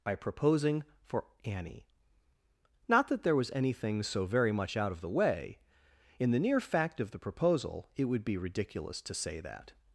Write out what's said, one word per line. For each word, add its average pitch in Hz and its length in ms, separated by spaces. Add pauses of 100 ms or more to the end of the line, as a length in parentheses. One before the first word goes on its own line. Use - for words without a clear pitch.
by 101 120
proposing 147 680 (180)
for - 240 (180)
Annie. 92 440 (1000)
Not 233 200
that 254 160
there 165 120
was 127 160
anything 120 520
so 101 220
very 113 260
much 101 240
out 104 160
of 85 100
the 90 80
way, 117 500 (600)
in 123 120
the 120 80
near 254 200
fact 165 400
of 104 120
the 98 80
proposal 123 760
it 139 100
would 120 180
be 101 140
ridiculous 90 640
to - 120
say 82 260
that! - 340 (200)